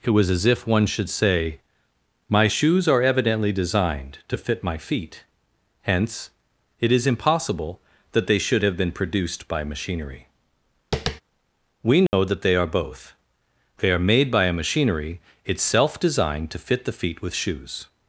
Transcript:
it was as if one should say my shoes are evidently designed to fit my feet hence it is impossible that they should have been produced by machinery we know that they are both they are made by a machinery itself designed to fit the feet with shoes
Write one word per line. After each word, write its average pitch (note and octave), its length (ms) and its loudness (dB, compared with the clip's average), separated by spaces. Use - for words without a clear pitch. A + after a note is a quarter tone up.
it B2 80 0
was G#2 180 4
as F#2 180 0
if A#2+ 180 0
one G#2+ 220 2
should F#2+ 240 -4
say E2+ 480 0
my G#2 200 4
shoes E3 420 2
are B2+ 140 4
evidently A2+ 500 2
designed E2+ 680 -2
to - 80 -4
fit - 260 -4
my E2 140 -4
feet - 480 -8
hence G2 480 -2
it A#2 100 0
is A#2+ 160 2
impossible A2+ 760 -2
that G#2 120 2
they G#2 120 2
should G#2 240 0
have F#2+ 160 0
been F2+ 160 -2
produced F2+ 560 -4
by D#2+ 160 -4
machinery D2 640 -8
we C#3 160 4
know G2 240 4
that F#2+ 160 -2
they F#2 160 4
are F2 220 0
both - 360 -8
they F#2+ 160 2
are F2+ 180 2
made C3 180 4
by G#2 180 2
a F2 120 0
machinery E2+ 640 -2
itself A2+ 560 0
designed D#2+ 500 -2
to - 160 -12
fit B2 160 0
the - 160 -6
feet E2+ 240 -6
with F2 100 -4
shoes - 540 -8